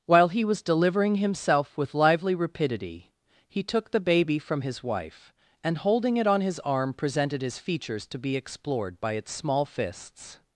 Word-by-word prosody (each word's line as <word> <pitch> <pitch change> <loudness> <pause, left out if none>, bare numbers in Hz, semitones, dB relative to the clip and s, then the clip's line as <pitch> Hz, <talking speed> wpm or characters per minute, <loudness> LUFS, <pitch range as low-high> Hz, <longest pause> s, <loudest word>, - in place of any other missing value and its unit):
While 170 +1 +9
he 225 +6 0
was 215 -3 0
delivering 180 +5 +3
himself 195 -9 +1
with 145 -1 -3
lively 160 +5 +5
rapidity, 120 - -4 0.4
he 200 - -4
took 220 +3 -2
the 225 - +3
baby 170 -5 +3
from 155 -1 -3
his 130 -3 -6
wife 90 -10 -7 0.3
and 165 +1 0
holding 235 +7 +2
it 230 - +2
on 200 -1 +4
his 190 -2 -2
arm 135 -1 -1
presented 145 -1 -1
his 125 -2 -5
features 120 - -5
to 140 - -9
be 135 +1 -3
explored 115 -9 -5
by 110 +1 -3
its 110 -1 -6
small 140 -1 0
fists. 145 - -9
155 Hz, 175 wpm, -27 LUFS, 135-190 Hz, 0.4 s, While